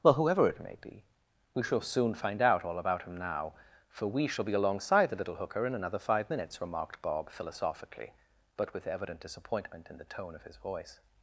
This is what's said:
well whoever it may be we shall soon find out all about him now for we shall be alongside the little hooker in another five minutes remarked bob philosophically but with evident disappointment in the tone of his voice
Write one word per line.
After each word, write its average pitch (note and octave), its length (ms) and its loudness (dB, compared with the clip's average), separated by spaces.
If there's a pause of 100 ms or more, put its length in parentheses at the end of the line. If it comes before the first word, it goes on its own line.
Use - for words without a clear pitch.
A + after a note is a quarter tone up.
well C#3+ 120 10
whoever D#3+ 320 4
it - 120 0
may - 220 -12
be - 220 -16 (500)
we B2+ 80 -2
shall A#2 200 2
soon A#2 340 2
find G#2 260 -2
out A2+ 240 6
all F2 140 -4
about F2+ 240 0
him F2 120 -10
now D#2+ 380 -4 (340)
for - 200 -4
we C3 180 0
shall B2 180 -2
be G2+ 100 0
alongside G2+ 580 4
the - 40 -4
little F2+ 200 -6
hooker G2+ 320 -4
in B2+ 80 -2
another F#2+ 240 -4
five G#2+ 320 0
minutes A2+ 320 -6
remarked E2+ 400 -6
bob D#2 280 -2
philosophically - 840 -6 (420)
but - 180 -2
with - 140 -6
evident F2 320 -4
disappointment F2 680 -6
in D#2 80 -14
the D2+ 80 -14
tone F2 300 -10
of D#2 80 -16
his E2+ 120 -16
voice F#2 460 -8 (220)